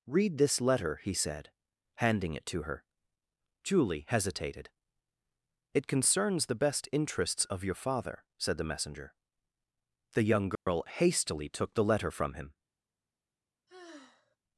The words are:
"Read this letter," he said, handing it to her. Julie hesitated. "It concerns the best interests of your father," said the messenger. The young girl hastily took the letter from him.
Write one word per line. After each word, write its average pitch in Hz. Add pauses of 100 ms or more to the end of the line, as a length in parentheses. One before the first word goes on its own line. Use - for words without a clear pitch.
"Read 170
this 139
letter," 120
he 98
said, 76 (440)
handing 101
it 69
to 82
her. 73 (800)
Julie 101
hesitated. 92 (1040)
"It 139
concerns 180
the 110
best 143
interests 147
of 95
your 95
father," 127 (120)
said 92
the 80
messenger. 73 (1000)
The 120
young 104
girl -
hastily 82
took -
the 113
letter 101
from 73
him. 71 (2000)